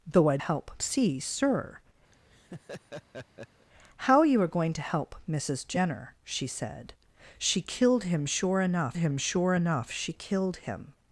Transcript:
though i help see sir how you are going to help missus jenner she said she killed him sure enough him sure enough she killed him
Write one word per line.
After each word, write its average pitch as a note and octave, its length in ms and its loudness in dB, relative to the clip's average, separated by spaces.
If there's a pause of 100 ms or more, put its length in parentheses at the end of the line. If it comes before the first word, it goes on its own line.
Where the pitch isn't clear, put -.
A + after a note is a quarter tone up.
(100)
though D#3 180 8
i C#3 80 2
help - 320 -4 (120)
see E3+ 380 0
sir - 580 -2 (2250)
how C4+ 240 6
you C#4 180 6
are F3 80 4
going E3 240 0
to D#3+ 100 -6
help - 320 -4 (140)
missus D3 380 -4
jenner E3 580 -2
she - 240 -6
said - 460 -10 (440)
she - 220 0
killed B3 460 2
him D#3+ 200 0
sure F#3+ 360 0
enough F3 360 0
him D#3 200 0
sure F3+ 380 0
enough E3+ 380 0
she - 220 -8
killed F#3+ 460 -2
him - 340 -8 (200)